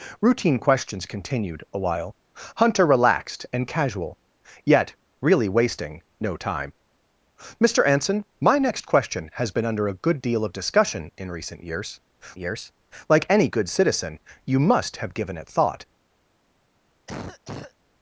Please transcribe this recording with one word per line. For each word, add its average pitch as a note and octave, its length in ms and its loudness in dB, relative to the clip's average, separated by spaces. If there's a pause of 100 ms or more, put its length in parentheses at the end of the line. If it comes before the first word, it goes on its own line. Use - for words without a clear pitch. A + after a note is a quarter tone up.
(180)
Routine G3 380 2
questions B2 480 0
continued G2 640 -6
a - 60 -8
while, F2+ 380 -2 (420)
Hunter A3 300 4
relaxed A#2+ 640 2
and B2 140 -2
casual G2 500 -4 (480)
yet C3+ 300 4 (260)
really C#3 260 2
wasting F#2+ 540 -2 (180)
no G2+ 160 -4
time... D2+ 380 -6 (840)
"Mister A3+ 240 2
Anson, D3 420 2 (160)
my A3 160 4
next C4+ 300 -2
question G2+ 460 0
has A#2 180 -4
been A2+ 140 0
under G#2+ 220 0
a G2 140 -6
good D#3+ 180 0
deal A#2 240 0
of G2+ 100 -4
discussion G2 680 0
in F#2+ 100 -8
recent E2+ 340 -10
years E2+ 380 -8 (360)
years. F#2 360 -8 (340)
Like A#2 200 4
any F#3+ 200 4
good G2 200 0
citizen, F#2 520 0 (260)
you C3 140 2
must E3 380 2
have F#2+ 180 -8
given F2+ 220 -6
it - 120 -14
thought. - 360 0 (2250)